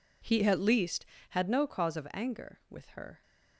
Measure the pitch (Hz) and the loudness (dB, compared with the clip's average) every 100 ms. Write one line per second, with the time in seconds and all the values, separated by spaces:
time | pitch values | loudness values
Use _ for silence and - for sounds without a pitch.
0 | _ _ - 226 208 185 202 247 170 - | _ _ 0 2 4 4 4 2 2 -6
1 | - - - 180 180 247 294 - 165 156 | -10 -20 -4 -2 2 0 0 0 -2 -2
2 | 131 - 254 233 - - _ 147 - - | -8 -6 -6 -6 -10 -16 _ -16 -14 -14
3 | - 165 _ _ _ | -14 -14 _ _ _